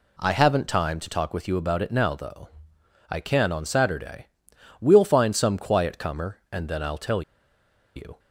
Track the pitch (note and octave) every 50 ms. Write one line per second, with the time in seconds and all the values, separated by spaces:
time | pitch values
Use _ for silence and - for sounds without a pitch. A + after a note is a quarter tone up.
0 | _ _ _ - - F#2 F#2 - C#3+ D3+ C#3 C#3 - - - F#2+ E2 D#2+ E2 D#2+
1 | - - - F2 D#2 D#2 - F2 - - F#2 F#2 E2 F2 E2+ F2 G2 - A2+ B2+
2 | A#2+ - D2 - - - - - - - - - - _ _ _ _ _ _ _
3 | _ _ - E2 - - C3+ C#3 A#2 F2+ E2+ D#2 D#2+ - - C3 C3 A2 D#2+ C#2
4 | - - - - - _ _ _ _ _ _ _ - - - _ A2 C#3 F#3+ G#3
5 | G3 - D3+ C3 A#2 A2 G#2 - - A2 G2+ F#2 - - G#2+ F#2+ F2 E2 - _
6 | - E2 D2 D2+ E2 F#2+ G#2 _ _ _ - F#2 E2+ D#2 D#2+ D#2 D2+ D2 D2 D2+
7 | - - A2+ G2 D#2 _ _ _ _ _ _ _ _ _ _ _ _ _ _ -
8 | - - - _ _ _